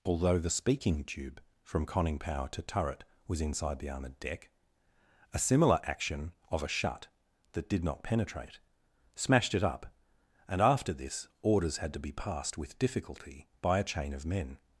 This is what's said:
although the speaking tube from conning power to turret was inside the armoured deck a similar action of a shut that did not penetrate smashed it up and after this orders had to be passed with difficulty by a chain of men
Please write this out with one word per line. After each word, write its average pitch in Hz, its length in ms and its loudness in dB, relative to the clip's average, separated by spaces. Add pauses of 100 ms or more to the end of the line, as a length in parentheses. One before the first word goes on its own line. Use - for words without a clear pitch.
although 90 340 4
the 82 100 0
speaking 87 540 2
tube - 380 -10 (220)
from 78 220 -2
conning 82 320 0
power 71 320 -4
to - 120 -8
turret 78 420 -4 (240)
was 80 140 -2
inside 73 380 -2
the 71 100 -8
armoured 65 300 -10
deck - 300 -8 (840)
a - 60 -2
similar 131 440 6
action 76 500 -6 (160)
of 78 140 0
a 71 40 -4
shut - 400 -4 (460)
that - 160 -6
did 90 140 2
not 78 200 -2
penetrate - 560 -4 (560)
smashed - 380 4
it 95 100 2
up 76 300 -2 (540)
and 92 140 0
after 123 320 4
this 67 340 -8 (140)
orders 95 360 4
had 78 160 -4
to 76 60 -8
be 73 120 -8
passed - 460 -6
with 78 220 -10
difficulty - 680 -4 (140)
by 92 180 4
a 101 40 0
chain 71 300 -4
of 69 120 -10
men 80 320 -4 (240)